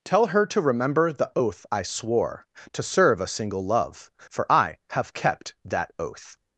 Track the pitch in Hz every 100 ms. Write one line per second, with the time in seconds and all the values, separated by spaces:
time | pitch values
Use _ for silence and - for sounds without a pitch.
0 | - 185 226 202 202 220 147 120 131 147
1 | 165 147 131 - 117 - - 104 92 -
2 | 110 117 82 - _ - - - - -
3 | 175 98 92 - 107 95 95 113 73 -
4 | - _ - - - 151 87 78 _ 139
5 | 117 - 156 - - _ - 92 82 -
6 | 82 - - - _